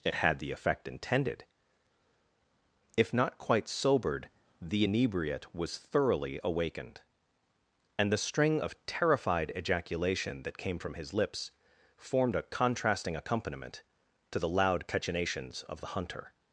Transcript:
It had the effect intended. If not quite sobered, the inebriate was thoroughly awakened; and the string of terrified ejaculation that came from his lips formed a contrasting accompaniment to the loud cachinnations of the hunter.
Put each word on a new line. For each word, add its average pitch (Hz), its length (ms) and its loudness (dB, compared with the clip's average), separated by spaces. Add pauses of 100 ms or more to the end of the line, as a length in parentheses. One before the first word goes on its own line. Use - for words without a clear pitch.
It 80 120 0
had 78 240 4
the 69 120 -6
effect - 360 -2
intended. 120 580 -2 (1500)
If 113 160 4
not 123 240 0
quite - 300 2
sobered, 98 640 0 (320)
the 104 220 2
inebriate 98 760 2
was 82 220 -4
thoroughly 80 680 0
awakened; 82 580 -2 (960)
and 101 140 4
the 104 60 4
string 151 440 2
of - 140 -4 (120)
terrified 98 720 2
ejaculation 85 840 0
that 78 140 -8
came 90 220 -4
from 80 160 -8
his 80 180 -10
lips - 380 -2 (460)
formed 127 380 0
a 78 80 0
contrasting 110 720 0
accompaniment 73 680 -4 (480)
to - 80 -2
the 87 100 0
loud 92 380 2
cachinnations 85 760 -4
of - 180 -10
the - 60 -10
hunter. - 460 -6 (200)